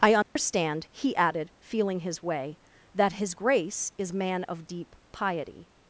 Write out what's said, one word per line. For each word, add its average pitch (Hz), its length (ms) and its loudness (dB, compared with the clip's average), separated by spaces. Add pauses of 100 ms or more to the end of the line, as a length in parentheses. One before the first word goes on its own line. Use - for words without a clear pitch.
I 208 120 8
understand," 170 760 0
he - 240 -2
added, 165 440 0
feeling 196 400 -2
his 165 240 -6
way, 156 340 -4 (380)
"that 196 240 2
his 190 160 -4
Grace 202 680 0
is 185 140 -4
man 185 320 -2
of 165 240 -10
deep 175 260 -10 (200)
piety." 175 560 -6 (200)